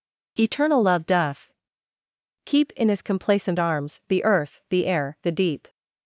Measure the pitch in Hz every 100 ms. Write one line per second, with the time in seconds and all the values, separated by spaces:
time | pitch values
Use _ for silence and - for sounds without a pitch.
0 | _ _ _ - 226 - 302 277 202 175
1 | 160 180 151 139 - _ _ _ _ _
2 | _ _ _ _ - 285 294 - 220 202
3 | - 190 - 202 - 175 170 151 143 -
4 | _ 185 214 190 147 - _ 180 175 170
5 | 139 - 170 160 180 147 - _ _ _